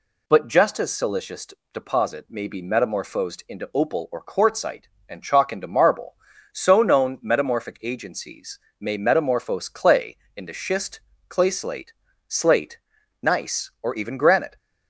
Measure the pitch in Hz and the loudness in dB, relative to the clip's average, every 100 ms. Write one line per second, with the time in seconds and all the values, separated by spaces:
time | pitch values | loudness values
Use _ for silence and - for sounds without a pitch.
0 | _ _ _ 151 117 160 214 - 165 - | _ _ _ 2 6 4 4 0 -6 -2
1 | 113 98 - 87 - - _ 110 - 131 | -2 -2 -6 -14 -14 -20 _ -14 -2 0
2 | 101 78 _ 110 101 95 90 110 117 104 | 0 -4 _ -8 -8 -8 0 0 2 -2
3 | 95 104 92 - - 98 101 139 151 90 | -4 -4 -4 -6 -14 -12 -4 -2 -2 -4
4 | 82 - - - 214 220 71 55 _ _ | -6 -12 -6 2 2 2 -8 -10 _ _
5 | _ 90 - 139 135 101 87 110 160 - | _ -16 2 2 2 -4 -4 4 4 2
6 | - _ _ _ _ - - 196 220 139 | -10 _ _ _ _ -4 4 4 6 4
7 | 131 131 107 120 139 120 - - 113 123 | 2 -4 -2 0 2 -2 -4 -10 -8 -8
8 | 95 82 - 58 - - _ _ 104 104 | -10 -14 -16 -18 -18 -20 _ _ -6 -2
9 | 107 143 147 123 - 92 - - 185 113 | 2 2 2 -2 -2 -6 -6 0 4 4
10 | 57 _ _ - 90 - - 190 - - | 0 _ _ -16 -14 -12 -4 -4 -4 -14
11 | _ _ _ - 190 - 95 69 - _ | _ _ _ 0 0 0 -8 -10 -12 _
12 | _ _ _ - 165 123 76 - _ _ | _ _ _ 0 4 4 2 -18 _ _
13 | _ _ 139 170 73 - - _ 117 113 | _ _ -2 -2 -4 -10 -10 _ -6 -4
14 | 104 131 151 185 - _ _ _ | -8 2 4 4 0 _ _ _